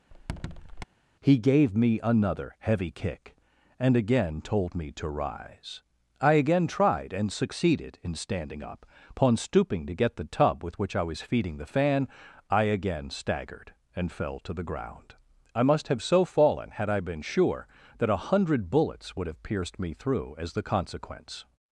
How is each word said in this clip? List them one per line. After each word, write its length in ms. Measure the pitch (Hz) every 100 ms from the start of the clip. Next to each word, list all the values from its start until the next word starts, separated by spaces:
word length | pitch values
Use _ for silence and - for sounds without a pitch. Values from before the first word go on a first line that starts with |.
| _ - - - - - - - - _ _ _
He 160 | - 135
gave 380 | 131 139 143
me 240 | 101 117 110
another 520 | 113 117 101 78 67 -
heavy 320 | - 107 87
kick, 440 | - 90 - - _ _ _ _ _
and 160 | 127 120
again 440 | 101 127 87 80
told 340 | - 107 85
me 160 | 87 73
to 160 | - 80
rise. 720 | 73 71 60 - - - - _ _ _ _
I 120 | 135
again 340 | 156 139 180 170
tried, 460 | - 196 85 67
and 180 | 95 104
succeeded 680 | - 127 - 175 123 65 -
in 120 | 87
standing 480 | 80 - 95 71 76
up; 220 | - - - - -
upon 260 | - 135 113
stooping 500 | - 190 202 92 73
to 80 |
get 220 | 87 117 -
the 80 |
tub 380 | 82 - 139 73
with 160 | 87 -
which 160 | 98
I 80 | 104
was 180 | 85 78
feeding 360 | - 123 90 73
the 80 |
fan 440 | 76 139 143 139 131 - - - _
I 140 | 101
again 460 | 107 104 95 80 69
staggered 640 | - - 78 65 - - _ _ -
and 160 | 90
fell 280 | - 78 69
to 140 | -
the 100 | 82
ground. 520 | 82 76 58 - - - _ _ _
I 100 | 113
must 240 | 131 156 -
have 140 | 127
so 220 | - 180
fallen 460 | 175 - 147 78 53
had 160 | - 104
I 120 | 101
been 220 | 90 80
sure 460 | - - 160 65 - - - -
that 120 | 110
a 60 | 95
hundred 540 | - 196 175 139 87
bullets 460 | 127 123 - - -
would 120 | 85
have 140 | 80
pierced 380 | - 104 90 -
me 140 | 87
through 420 | 78 131 120 64 76
as 160 | 85
the 80 | -
consequence. 840 | - 101 82 - - - - - - _ _